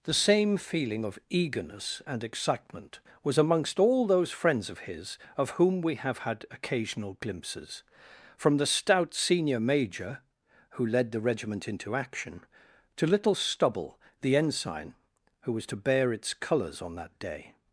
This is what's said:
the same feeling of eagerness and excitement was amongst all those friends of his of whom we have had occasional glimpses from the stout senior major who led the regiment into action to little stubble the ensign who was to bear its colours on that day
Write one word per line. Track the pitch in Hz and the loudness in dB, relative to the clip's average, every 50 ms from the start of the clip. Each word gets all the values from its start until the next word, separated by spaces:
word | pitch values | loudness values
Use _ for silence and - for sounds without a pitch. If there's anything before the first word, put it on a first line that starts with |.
| _ | _
the | - 156 | 0 0
same | - - - 208 214 208 208 208 | 4 6 6 6 6 6 4 2
feeling | 180 - - - 165 143 113 107 113 110 | 0 0 -2 -2 0 0 0 0 -2 -2
of | 101 98 - _ _ | -4 -6 -10 _ _
eagerness | - 175 175 151 123 113 90 - 101 101 - - - - - | 2 2 2 2 -2 -4 -6 -6 -10 -10 -8 -8 -8 -10 -8
and | - 135 113 117 | -6 -6 -4 -4
excitement | 110 - - - - 131 - _ - - - 104 - - - _ - - _ | -6 -8 -4 -2 -2 -2 -2 _ -16 -16 -16 -16 -16 -20 -20 _ -20 -20 _
was | _ 147 127 | _ 2 4
amongst | 156 156 160 165 165 143 - - - | 4 4 6 4 2 2 -2 2 4
all | 190 233 262 262 240 | 4 6 6 4 4
those | 196 190 180 175 - | 4 4 4 4 0
friends | - - - 170 147 113 92 - | -4 2 2 2 2 2 -2 -4
of | 90 - - | -10 -12 -10
his | - 87 78 92 - - - - - - | -10 -10 -10 -10 -12 -14 -16 -18 -10 -2
of | - 139 - - - | -2 -2 -2 4 4
whom | 175 185 190 185 | 4 4 4 0
we | 165 165 147 | -2 -2 -4
have | - - 135 120 - | -2 -4 -4 -4 -2
had | - 120 113 104 - - | -4 -6 -6 -6 -10 -18
occasional | - - - - 143 120 110 - - 113 104 98 95 | -14 -12 -6 -4 -2 -2 -2 -4 -6 -8 -8 -8 -10
glimpses | _ - 107 95 85 - - - - 76 - - - _ _ _ _ - - - - - - - | _ -8 -8 -8 -6 -8 -10 -12 -12 -12 -14 -16 -18 _ _ _ _ -20 -20 -20 -20 -20 -20 -18
from | _ - 156 147 139 | _ 2 4 4 4
the | 147 | 2
stout | - - - - - 190 185 170 160 - | 0 0 0 4 4 4 4 4 -2 -2
senior | - - - 180 175 160 147 131 113 | -4 0 2 2 2 2 0 0 2
major | 113 123 143 147 127 95 - - 92 95 135 - _ _ _ _ _ _ _ _ _ _ | 2 2 2 2 2 -2 -4 -10 -10 -10 -10 -12 _ _ _ _ _ _ _ _ _ _
who | - - 123 | -6 -4 -2
led | 110 113 123 127 113 | 2 2 0 0 0
the | 110 110 | -2 -2
regiment | 107 120 117 110 - 107 104 98 - | 0 0 -2 -2 -4 -6 -6 -6 -6
into | 120 104 92 - 101 113 | -6 -8 -8 -6 -4 -4
action | 135 127 - - - - - 87 87 - _ _ - - _ _ _ _ _ _ | -4 -6 -6 -10 -10 -10 -10 -12 -16 -18 _ _ -20 -20 _ _ _ _ _ _
to | - 165 | 0 2
little | 156 196 208 - 220 190 | 2 2 4 4 2 2
stubble | - - - - _ 165 127 107 95 78 67 - _ _ - _ _ | 2 -2 -4 2 _ 2 2 2 -2 -8 -8 -12 _ _ -20 _ _
the | - 135 131 | 0 2 4
ensign | 143 160 151 123 - - 101 80 76 80 87 - _ _ _ _ _ _ _ _ _ | 4 4 2 0 -2 -6 -6 -6 -8 -10 -12 -16 _ _ _ _ _ _ _ _ _
who | _ 131 | _ -4
was | 117 110 - | -4 -4 -4
to | - - | -6 -10
bear | 101 101 135 131 135 131 123 113 | -4 0 2 4 4 4 2 0
its | 101 - - - | -2 -6 -8 -8
colours | _ - - 170 147 95 78 71 - | _ -2 0 0 0 0 -4 -8 -10
on | 87 87 85 | -10 -10 -10
that | 85 82 82 _ _ | -10 -12 -14 _ _
day | - 90 76 76 - - _ _ _ _ | -8 -8 -8 -8 -12 -18 _ _ _ _